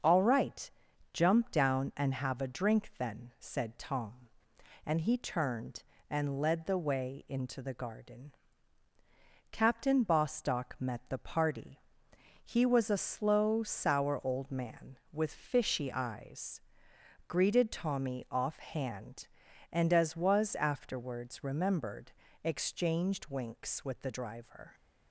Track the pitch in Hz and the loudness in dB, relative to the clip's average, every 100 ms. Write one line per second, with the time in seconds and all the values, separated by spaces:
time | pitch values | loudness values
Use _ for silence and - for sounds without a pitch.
0 | 151 185 202 277 - - - - _ _ | 6 6 6 4 2 -4 -16 -18 _ _
1 | - - 170 226 226 156 135 131 139 - | -14 2 6 6 4 2 4 2 -2 0
2 | 139 127 139 123 131 127 202 220 - - | 0 0 -2 -2 -4 0 2 2 0 -4
3 | 120 104 120 _ - - 117 - - 135 | -4 -4 -14 _ -6 -4 -4 -8 -4 -4
4 | 107 123 123 - _ _ - - - 160 | -4 -12 -20 -20 _ _ -20 -12 -2 0
5 | 170 247 - - 139 117 123 - _ _ | 2 0 0 -2 0 -2 -6 -12 _ _
6 | _ 147 143 139 151 165 165 190 151 135 | _ -2 0 0 0 0 0 0 0 0
7 | 127 139 - 139 127 - 127 123 120 113 | -2 -8 -6 -4 -4 -6 -8 -6 -8 -8
8 | 120 120 143 _ _ _ _ _ _ _ | -16 -16 -16 _ _ _ _ _ _ _
9 | _ _ - - _ - 220 - 277 269 | _ _ -20 -20 _ 2 2 2 2 2
10 | 214 160 151 - - 123 123 - 127 120 | 4 4 2 -2 -2 -2 -4 -6 -4 -4
11 | - 131 - - 160 120 - 135 _ _ | -6 -8 -4 0 0 0 -12 -20 _ _
12 | _ - - - - 233 247 240 220 202 | _ -20 -20 -20 -2 2 6 4 4 0
13 | - - 214 208 214 220 214 - 170 143 | -2 -2 2 4 4 0 -2 -2 2 2
14 | 143 143 131 131 135 131 117 - 120 135 | 2 0 -2 -4 -4 -6 -6 -10 -16 -18
15 | _ 151 156 - - 247 226 - 139 - | _ -4 -4 -4 0 2 2 -2 -2 -2
16 | 123 107 - - - - - - - - | -4 -6 -12 -14 -14 -14 -20 -20 -20 -20
17 | - - - 175 190 233 226 - 160 139 | -20 -20 -2 4 6 6 4 0 -2 -2
18 | 135 127 - 127 131 - - 156 131 101 | -2 -6 -4 0 0 -4 -8 -4 -4 -6
19 | 120 - - _ - - - 170 165 170 | -12 -16 -18 _ -20 -20 -6 0 4 4
20 | 160 165 180 202 214 - 151 143 - 127 | 4 0 2 2 2 -2 -2 -2 -6 -8
21 | 123 120 123 - 139 143 190 180 110 117 | -6 -8 -10 -8 -4 0 0 0 -2 -8
22 | 123 - - - 165 - - - 170 165 | -14 -20 -20 -6 -6 -4 -8 -2 0 0
23 | 185 196 - 135 117 113 - - 143 123 | 0 -4 -4 -6 -6 -8 -10 -8 -6 -6
24 | 131 120 113 117 120 - - - _ _ | -6 -4 -8 -8 -14 -18 -20 -20 _ _
25 | _ | _